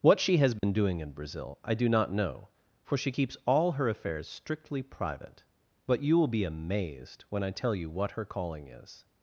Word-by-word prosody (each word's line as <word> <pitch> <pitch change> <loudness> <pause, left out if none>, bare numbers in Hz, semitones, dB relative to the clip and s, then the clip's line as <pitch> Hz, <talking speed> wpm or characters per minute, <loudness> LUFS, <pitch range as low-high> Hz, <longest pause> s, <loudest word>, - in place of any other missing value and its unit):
What - - +9
she 185 -1 +5
has 135 -5 +5
been 100 -1 0
doing 100 -4 +2
in 75 -2 -8
Brazil 75 +1 -9
I 110 - +1
do 120 +2 +3
not 110 -4 +4
know, 100 -2 -2 0.3
for 140 - -1
she 135 +1 -1
keeps 135 0 -1
all 155 +8 +5
her 135 -3 +1
affairs 80 -8 -4
strictly 155 -3 -5
private. 90 - -7 0.4
But 125 0 +3
you 155 +3 +5
will 165 -3 +5
be 110 -4 +1
amazed 80 -4 -5
when 100 -1 -2
I 95 - -1
tell 115 +3 -1
you 85 -4 -5
what 100 +4 -2
her 110 - -5
calling 80 -8 -6
is." 60 - -17
105 Hz, 210 wpm, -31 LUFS, 85-130 Hz, 0.4 s, What